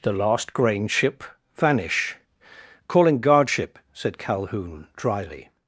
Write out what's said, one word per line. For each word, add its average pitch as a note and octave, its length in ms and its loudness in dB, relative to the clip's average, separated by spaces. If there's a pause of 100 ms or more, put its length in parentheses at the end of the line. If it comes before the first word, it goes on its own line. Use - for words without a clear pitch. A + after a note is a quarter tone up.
The G#2+ 100 0
last G#2 400 0
grain G#2+ 340 2
ship - 360 -2 (320)
vanish. C3 600 -2 (720)
"Calling E3 320 4
guard C#3+ 320 4
ship," - 300 -6 (140)
said - 240 -4
Calhoun F#2 800 -6
dryly. F#2 540 -6 (180)